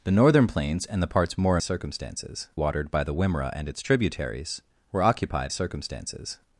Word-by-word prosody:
The 95 - -1
northern 135 +5 +8
plains 80 0 -2
and 95 -4 -1
the - - -4
parts 90 -1 +2
more 95 -2 +4
circumstances 85 -6 -6
watered 75 -1 -1
by 75 -1 0
the 70 0 -4
Wimmera 85 -8 0
and 75 0 -7
its 75 - -7
tributaries 125 -8 -1 0.3
were - - +1
occupied - - +1
circumstances. - - -6
85 Hz, 165 wpm, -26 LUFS, 75-95 Hz, 0.3 s, northern